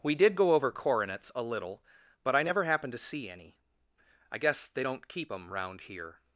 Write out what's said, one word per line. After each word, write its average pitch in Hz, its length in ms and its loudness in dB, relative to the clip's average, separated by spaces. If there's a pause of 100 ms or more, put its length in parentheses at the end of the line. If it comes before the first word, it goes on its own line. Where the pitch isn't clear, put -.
We 151 120 0
did 190 200 6
go 185 180 6
over 135 180 4
coronets 104 640 -2
a 123 80 -2
little, 104 400 -6 (400)
but 131 120 2
I 143 80 6
never 180 200 0
happened 156 300 0
to 120 40 -10
see 127 320 -8
any. 90 300 -18 (720)
I 110 60 -8
guess 143 300 0
they - 160 -4
don't 131 260 -4
keep 156 260 -10
'em 92 200 -10
'round 92 300 -8
here." 85 400 -14 (140)